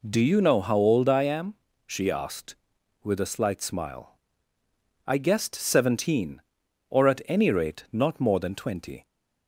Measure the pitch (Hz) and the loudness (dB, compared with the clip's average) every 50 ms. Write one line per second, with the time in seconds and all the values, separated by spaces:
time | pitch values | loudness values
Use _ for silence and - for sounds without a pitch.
0 | - 107 104 117 117 143 190 214 196 165 131 101 92 95 110 104 101 107 113 123 | -10 -2 0 2 2 4 4 4 4 4 4 4 2 2 2 4 6 6 4 4
1 | 127 135 135 135 139 143 147 160 175 202 214 _ _ _ _ _ _ - - - | 4 2 2 2 0 0 -2 -4 -6 -10 -12 _ _ _ _ _ _ -14 -6 -2
2 | - 95 80 71 71 - - - - - - _ _ _ _ _ _ _ _ _ | -2 -2 -2 -2 -6 -8 -12 -14 -16 -18 -20 _ _ _ _ _ _ _ _ _
3 | _ 104 101 92 95 - - - 110 101 98 - - - 104 90 80 71 64 62 | _ -4 -2 -2 -2 -6 -2 -2 -2 -2 -2 -4 -8 -8 -6 -6 -8 -8 -10 -14
4 | - - _ _ _ _ _ _ _ _ _ _ _ _ _ _ _ _ _ _ | -18 -20 _ _ _ _ _ _ _ _ _ _ _ _ _ _ _ _ _ _
5 | _ - 135 143 131 165 202 220 - - - - - - - 143 123 127 120 113 | _ -4 -4 -2 0 0 0 0 -2 -8 -10 -8 -6 2 2 4 4 4 0 0
6 | - - 160 123 90 73 69 64 _ _ _ _ _ _ _ _ _ _ - 131 | 0 -2 -2 -2 -2 -4 -8 -16 _ _ _ _ _ _ _ _ _ _ 2 4
7 | 135 135 131 - - - 160 202 220 170 107 90 80 78 - - - _ - 110 | 4 4 2 2 -4 -2 0 2 2 2 2 2 0 -2 -4 -10 -16 _ -2 0
8 | 131 160 156 - 131 113 98 90 90 90 101 - - 127 98 85 - - 65 - | 0 0 0 0 0 2 2 2 0 -4 -6 -6 -6 -6 -6 -6 -8 -12 -16 -16
9 | _ _ _ _ _ _ _ _ _ | _ _ _ _ _ _ _ _ _